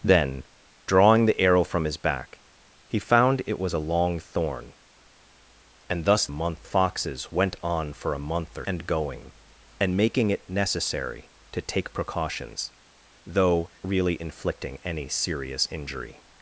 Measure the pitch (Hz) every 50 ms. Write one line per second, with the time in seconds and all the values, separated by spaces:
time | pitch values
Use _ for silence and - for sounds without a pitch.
0 | - 101 92 85 73 67 67 65 - - _ _ _ _ _ _ _ - 92 92
1 | 98 107 110 113 113 110 - - 92 92 90 90 85 - - 87 80 76 78 -
2 | - 82 71 64 64 - - - _ - _ _ _ _ _ _ _ _ - 107
3 | - - 120 120 123 131 135 127 - - 101 76 92 90 85 80 78 78 82 85
4 | 87 87 87 82 - - - 92 82 76 67 60 58 62 - _ _ _ _ _
5 | _ - _ _ _ _ _ _ _ _ _ _ _ - _ _ - - 92 87
6 | 80 95 104 104 - - 71 73 80 85 82 - - - - 95 92 90 - -
7 | - 80 67 - - - - 87 95 95 - - - 85 85 80 78 76 71 -
8 | - 82 73 71 71 76 80 85 82 - - - - 98 92 85 - - 85 80
9 | 78 69 64 58 57 - - - - - - - - - - - 101 92 90 95
10 | 104 113 - 135 117 104 98 - - - 92 98 101 - - 85 - - - 71
11 | 65 62 57 60 - - _ _ _ - - - - - - 98 90 - - -
12 | 90 - - 87 80 76 - - 64 57 - - - - _ _ _ _ _ _
13 | _ _ _ _ _ - 85 101 92 90 87 85 85 - - - - 95 98 92
14 | 92 90 87 - 85 80 - - - 90 80 - 78 67 67 - - 90 82 78
15 | 69 71 - - - 90 80 71 67 65 65 65 - - - 80 73 67 69 64
16 | 60 57 - - _ - _ _